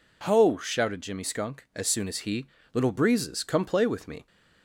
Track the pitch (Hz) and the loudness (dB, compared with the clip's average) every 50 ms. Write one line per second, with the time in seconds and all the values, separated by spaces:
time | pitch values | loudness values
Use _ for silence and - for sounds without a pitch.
0 | _ _ _ _ - 180 208 226 220 170 107 90 - - - - 117 107 101 90 | _ _ _ _ 0 4 6 8 8 6 4 0 -6 -4 0 0 0 0 -2 -6
1 | - 101 98 95 90 - - - 104 117 139 135 - _ _ 95 95 - - 117 | -8 -8 -8 -6 -6 -6 -4 -4 -6 -6 -8 -14 -20 _ _ -6 -2 -2 0 0
2 | 98 95 90 - - 104 104 117 135 _ _ _ _ _ - - 127 127 101 110 | -2 -4 -6 -6 -4 -4 -4 -4 -4 _ _ _ _ _ -2 0 0 0 2 2
3 | 156 220 247 214 135 78 - - - - - 165 185 - - 185 226 226 127 - | 2 4 4 2 0 -6 -8 -10 -6 -2 -2 -2 0 0 0 0 2 0 -2 -6
4 | - - 76 - - _ _ _ _ _ _ _ | -8 -12 -14 -14 -16 _ _ _ _ _ _ _